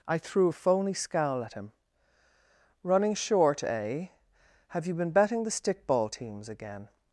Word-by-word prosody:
I 160 - +1
threw 185 +3 +2
a 170 - 0
phony 190 +3 +1
scowl 150 -9 -2
at 115 - -14
him. 105 0 -13 1.1
"Running 195 +4 +3
short, 170 -9 +3
eh? 115 - -4 0.6
Have 175 -1 -5
you 185 - -2
been 170 0 -3
betting 210 +5 +4
the 220 - -4
stickball 180 - -1
teams 105 -2 -11
again?" 105 -1 -13
165 Hz, 150 wpm, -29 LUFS, -, 1.1 s, betting